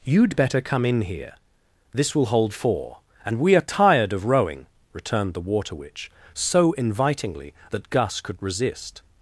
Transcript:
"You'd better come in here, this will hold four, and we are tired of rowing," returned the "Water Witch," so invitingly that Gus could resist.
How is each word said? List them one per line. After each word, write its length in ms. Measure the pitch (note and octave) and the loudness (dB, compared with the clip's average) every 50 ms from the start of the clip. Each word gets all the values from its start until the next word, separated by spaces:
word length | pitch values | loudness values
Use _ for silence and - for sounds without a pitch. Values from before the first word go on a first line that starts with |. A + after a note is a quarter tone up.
| - | 0
"You'd 320 | B2+ C#3+ G3+ A#3+ G#3 - | 2 4 4 4 4 4
better 260 | - C3+ B2 - C3 | 0 0 2 0 -2
come 220 | B2+ - C#3 B2+ A#2+ | -2 0 -2 0 2
in 200 | B2 B2 A2+ G#2 | 2 2 0 -2
here, 300 | F2 F#2 D2 B1+ - - _ _ _ _ _ _ _ _ _ _ _ - | -4 -6 -10 -10 -14 -16 _ _ _ _ _ _ _ _ _ _ _ -4
this 220 | A#2+ D3 - - | -2 -2 0 0
will 120 | D#3 C3 | 0 0
hold 280 | G#2+ A#2+ A2+ A2+ G#2+ G#2 | 2 2 2 2 0 -4
four, 460 | - - B2 G2 D2+ B1+ A#1+ A#1+ - _ _ _ _ - | -2 -2 -2 -2 -2 -4 -10 -14 -18 _ _ _ _ -6
and 140 | G#2+ A2+ | -6 -4
we 180 | A2+ C#3+ F#3 F#3+ | 0 4 4 4
are 60 | F3 | 4
tired 520 | - - - - G3+ G3+ E3+ B2+ A2 F#2+ G#2 | 4 0 0 4 6 6 6 4 2 0 -2
of 120 | F#2+ F#2+ | -4 0
rowing," 400 | A2+ C3+ C3+ G#2 E2 D2 C2+ B1+ _ _ _ _ _ _ | 2 2 2 2 0 -4 -10 -16 _ _ _ _ _ _
returned 420 | F#2+ - - - G#2+ G2+ F#2+ E2 | -14 -6 -4 -2 -2 -2 -2 -6
the 120 | F2+ F2 | -6 -6
"Water 280 | F#2+ G#2 G#2+ G2 - F2+ | -2 -2 -2 -2 -4 -12
Witch," 360 | D2+ C#2+ D2 _ - - - _ - - - - | -14 -14 -16 _ -16 -18 -18 _ -20 -20 -18 -10
so 380 | - - - - F3+ F3 E3 | -6 -6 2 4 4 4 4
invitingly 840 | D#3+ - B2 A2+ G#2 G#2+ C3 D3 C#3+ - - G#2 D#2+ C#2+ C#2+ D2 _ _ - - | 2 2 -2 -2 0 2 0 0 0 -2 -6 -8 -8 -10 -14 -16 _ _ -12 -10
that 200 | - G#2 - _ | -8 -8 -8 _
Gus 300 | - C3 A#2 G#2 - - | 0 2 2 0 -4 -8
could 180 | - - G2 - | -8 -10 -10 -6
resist. 640 | - F#2+ F2+ F#2+ B2+ A#2 - - - - - - _ _ _ _ | -6 -6 -4 -2 -2 -4 -4 -6 -16 -16 -18 -20 _ _ _ _